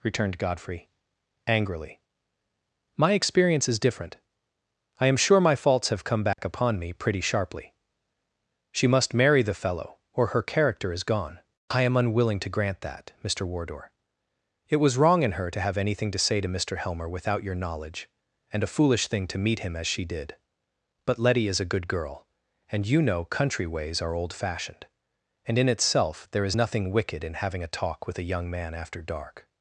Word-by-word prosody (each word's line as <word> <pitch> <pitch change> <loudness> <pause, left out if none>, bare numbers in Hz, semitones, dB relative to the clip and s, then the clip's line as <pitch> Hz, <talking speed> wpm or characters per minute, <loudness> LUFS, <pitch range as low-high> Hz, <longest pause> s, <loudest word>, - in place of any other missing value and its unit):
returned 105 -5 -2
Godfrey, 90 -1 -6 0.6
angrily. 100 -9 -1 1.0
"My 205 - +5
experience 180 -8 +4
is 115 -3 +1
different. - - -1 0.8
I 130 - +4
am 135 0 +5
sure 195 - +7
my 165 -5 +6
faults 130 0 +3
have 110 -5 -3
come 115 -3 -1
back 100 -1 -1
upon 100 +3 -1
me 85 0 -8
pretty 100 0 -2
sharply. - - -3 1.0
She 130 - +3
must 130 -1 +4
marry 130 +2 +6
the 105 -2 -2
fellow, 90 -1 -6
or - - +2
her - - 0
character 135 - +1
is 85 +2 -4
gone." 105 -6 -3 0.3
"I 130 0 +3
am 125 0 +3
unwilling 115 -3 +2
to 100 - -4
grant 100 -2 -2
that, - - -11
Mister 100 - -2
Wardour. 90 -2 -9 0.8
It 150 - +4
was 145 -4 +4
wrong 165 +4 +7
in - - +1
her 90 -2 -5
to 105 - -5
have 100 +1 -1
anything 105 +1 -1
to 100 - -4
say 105 +3 +3
to 95 - -3
Mister 90 0 -3
Helmer 85 -2 -6
without 100 +4 -3
your 95 -2 -5
knowledge, 80 -3 -8 0.4
and 105 - -1
a - - -5
foolish 135 -8 +4
thing 100 -5 -3
to 95 - -6
meet 110 +1 0
him 90 -5 -6
as 80 0 -4
she 95 - -1
did; - - -9 0.7
but 125 -2 -1
Letty 125 -2 +4
is 95 0 +1
a 95 -2 -3
good 95 -3 -2
girl, - - -5 0.4
and 105 -1 -2
you 150 +8 +4
know 85 - 0
country 135 -2 -1
ways 80 0 -4
are 85 0 -3
old 85 0 -4
fashioned, - - -6 0.6
and 115 +1 -1
in 130 +1 +5
itself 120 -5 +2
there 100 -1 0
is 95 - -1
nothing 110 -4 0
wicked 110 -3 -1
in 80 0 -8
having 95 0 -4
a 85 - -11
talk - - -4
with - - -8
a 90 +1 -5
young 85 -1 -4
man 85 -2 -7
after 85 +1 -10
dark." 80 - -10
100 Hz, 190 wpm, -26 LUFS, 90-120 Hz, 1.0 s, sure